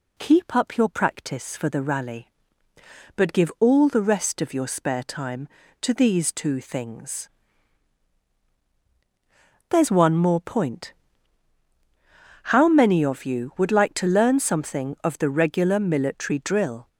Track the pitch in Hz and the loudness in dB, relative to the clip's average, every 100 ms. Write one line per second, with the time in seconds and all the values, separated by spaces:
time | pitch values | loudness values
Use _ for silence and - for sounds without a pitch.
0 | _ _ - 330 - 254 - - 220 - | _ _ 2 2 4 -2 -2 -2 -2 0
1 | 180 - - 135 - - 156 143 139 139 | -4 -4 -12 -10 -10 -6 -4 -4 -2 -4
2 | 123 117 - _ _ _ _ _ - - | -6 -12 -16 _ _ _ _ _ -20 -20
3 | - - 185 - 165 - 233 277 294 233 | -16 -2 0 2 0 2 4 4 4 2
4 | 202 196 - - 160 131 131 - 143 127 | 0 -2 -4 -6 -6 -6 -6 -6 -4 -4
5 | - - 135 123 143 _ _ _ - 240 | -6 -10 -8 -8 -12 _ _ _ -4 2
6 | 247 180 160 - 156 135 - 135 117 110 | 2 2 -2 -4 -4 -4 -6 -10 -10 -14
7 | 139 - - _ _ _ _ _ _ _ | -12 -14 -14 _ _ _ _ _ _ _
8 | _ _ _ _ _ _ _ _ _ _ | _ _ _ _ _ _ _ _ _ _
9 | _ _ _ _ _ _ _ 339 302 180 | _ _ _ _ _ _ _ 2 4 4
10 | 160 165 175 170 - 240 147 101 - _ | 4 4 2 0 -2 -4 -4 -6 -18 _
11 | _ _ _ _ _ _ _ _ _ _ | _ _ _ _ _ _ _ _ _ _
12 | _ _ - - - 233 330 311 226 175 | _ _ -20 -18 0 4 6 6 6 4
13 | 143 131 131 123 123 - 185 208 202 - | 2 -2 -6 -6 -6 -4 0 2 0 -2
14 | 180 190 240 269 - 165 147 143 131 - | 0 2 2 2 0 -2 -2 -6 -6 -4
15 | 170 - 147 143 165 - 180 202 196 147 | -6 -2 -2 0 0 0 0 0 0 -2
16 | 135 - - 143 - 202 170 117 - | -2 -6 -6 -6 -2 -2 -2 -6 -16